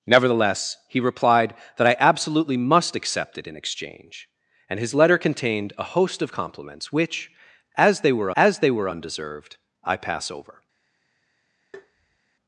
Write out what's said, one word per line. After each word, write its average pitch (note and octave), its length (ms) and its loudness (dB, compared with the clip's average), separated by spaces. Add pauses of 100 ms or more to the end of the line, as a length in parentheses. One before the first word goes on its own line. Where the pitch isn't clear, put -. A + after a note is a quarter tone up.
Nevertheless, A#2 680 2 (100)
he - 120 -2
replied A#2 540 2 (240)
that A#2+ 100 4
I B2 120 4
absolutely D3+ 580 0
must C#3+ 380 0
accept - 420 -6
it D#2 100 -12
in D#2+ 80 -14
exchange, - 760 -14 (400)
and F#2+ 100 -6
his A#2 160 -6
letter E3 220 6
contained A2+ 600 -2
a G2+ 60 -6
host - 380 -2
of D3 120 -4
compliments D2 640 -10
which, - 380 -4 (460)
as F#3 240 4
they C#3+ 120 4
were G#2 220 0
as F#3 240 4
they C#3+ 120 2
were G#2 180 0
undeserved, D#2 680 -10 (260)
I F2+ 120 -2
pass E2 340 -8
over. - 320 -16 (1900)